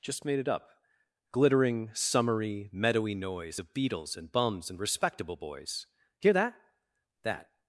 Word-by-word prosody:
Just 140 +1 -5
made 140 -1 +1
it 135 - -4
up: - - -3 0.5
Glittering 125 -5 +4
summery 110 -4 +1
meadowy 110 +2 +2
noise 95 -3 -6
Of 90 -4 -10
beetles 130 - -2
and 80 -2 -14
bums 105 -9 +1
and 90 0 -12
respectable 105 0 -1
boys. - - -7 0.3
Hear 205 - +8
that 210 +6 +2 0.7
that? - - -4
110 Hz, 140 wpm, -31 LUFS, 95-135 Hz, 0.7 s, Hear